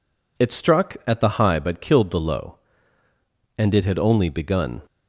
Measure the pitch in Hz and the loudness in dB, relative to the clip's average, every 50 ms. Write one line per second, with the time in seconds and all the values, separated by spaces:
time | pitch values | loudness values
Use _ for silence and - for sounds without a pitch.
0 | _ _ _ _ _ _ _ _ 127 120 - - - - 160 165 190 - - - | _ _ _ _ _ _ _ _ -2 -2 -2 -2 2 2 2 2 0 -4 -10 -10
1 | _ - 113 - - 107 - - 113 95 82 78 73 87 85 - - - 156 131 | _ -4 -2 0 0 0 2 2 2 2 2 0 -2 -4 -6 -6 -2 2 2 2
2 | 107 87 90 85 80 80 71 57 - - - _ _ _ _ _ _ _ _ _ | 2 2 -2 -4 -2 -2 -4 -6 -8 -12 -20 _ _ _ _ _ _ _ _ _
3 | _ _ _ _ _ _ _ _ _ _ _ - 110 104 95 104 92 98 92 80 | _ _ _ _ _ _ _ _ _ _ _ -2 0 2 2 2 2 0 -2 0
4 | 90 107 117 107 92 82 69 82 76 - 95 92 78 62 58 57 - _ _ _ | 2 2 2 2 2 0 -2 -6 -4 -2 -2 -2 -2 -4 -6 -12 -14 _ _ _
5 | _ | _